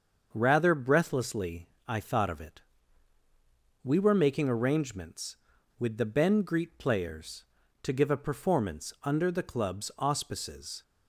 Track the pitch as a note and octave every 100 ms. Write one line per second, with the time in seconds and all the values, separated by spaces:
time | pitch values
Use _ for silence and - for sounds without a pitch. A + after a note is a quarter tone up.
0 | _ _ _ A2 A#2+ D3+ F3 D#3 A#2+ D3+
1 | E3+ C3+ A#2 A2+ F2+ E2+ - _ - A2
2 | - A#2 G2 D#2+ D#2+ - _ _ _ _
3 | _ _ _ _ _ _ _ _ A#2+ E3
4 | G#3 G3+ C#3+ C3+ C#3 A#2 B2+ D#3 C3+ G2
5 | E2 - - - _ _ _ _ A#2+ A2
6 | A2+ B2 F3 G#3+ F3+ E3 E3+ _ C#3+ G#2+
7 | E2+ D#2+ - - _ _ _ _ - C3
8 | C#3+ C#3+ - C3+ - E3 G2+ D2+ - -
9 | C#3+ D3+ F3+ F3+ F3 B2 G2 G2 - -
10 | C#3 C#3+ - G2+ - C#2+ - - _ _